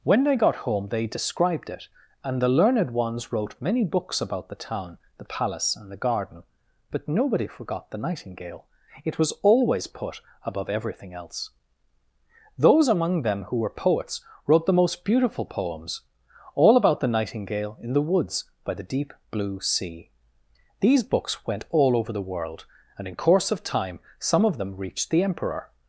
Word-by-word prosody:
When 230 +7 +5
they 285 -1 +4
got 230 - +2
home 100 -1 -1
they 115 +2 -2
described 170 +9 -1
it, - - -10 0.4
and 130 -2 -3
the 125 - +4
learned 185 - +4
ones 120 0 -3
wrote 105 +3 -4
many 220 - +1
books 185 -2 -1
about - - -5
the - - -12
town, 90 -3 -7 0.2
the - - -13
palace - - -1
and 100 -2 -16
the 100 - -10
garden; - - -2 0.5
but - - -6
nobody 215 - +1
forgot - - -9
the 105 - -7
nightingale, 95 - -7 0.4
it 160 - -4
was 160 -1 +3
always 230 +5 +5
put - - -9 0.2
above - - -5
everything - - -5
else. 430 - -8 1.1
Those 315 -2 +7
among 175 -5 +2
them 105 -5 -1
who 125 - -1
were 115 - 0
poets - - -1 0.3
wrote 160 +3 +6
the 180 0 +4
most 180 0 +1
beautiful 245 +2 +2
poems, 450 - -6 0.5
all 235 - +8
about 200 -10 +4
the - - 0
nightingale 105 -2 -3
in 120 +2 -6
the 145 - +4
woods 170 +2 0 0.2
by - - -2
the 95 -2 -11
deep 140 +2 -3 0.2
blue 100 -3 -4
sea. 85 -4 -2 0.7
These 250 +4 +5
books - - -2
went - - -4
all 135 -6 +5
over 115 0 -2
the 100 -2 -5
world, 80 -3 -6 0.3
and 100 - -8
in 95 - -9
course 180 +4 +4
of - - -2
time - - -3 0.2
some 220 - +3
of 200 -8 +2
them 95 -3 -6
reached 95 -1 -4
the 165 +2 +4
emperor. 190 -3 -3
140 Hz, 175 wpm, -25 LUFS, -, 1.1 s, all